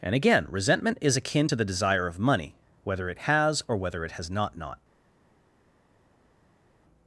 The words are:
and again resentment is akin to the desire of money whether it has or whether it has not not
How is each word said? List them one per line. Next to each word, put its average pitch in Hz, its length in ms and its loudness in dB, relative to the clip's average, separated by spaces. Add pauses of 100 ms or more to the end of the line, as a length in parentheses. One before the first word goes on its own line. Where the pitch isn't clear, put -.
and 98 140 -2
again 139 340 4
resentment 98 500 0
is 143 160 2
akin 147 320 2
to 151 80 0
the 113 100 0
desire 95 420 0
of 85 120 -8
money 101 360 0 (280)
whether 92 260 -4
it 85 100 -8
has 151 480 0
or 120 100 0
whether 90 280 -4
it 82 80 -8
has 87 180 -10
not 101 260 -4
not 76 220 -12 (2250)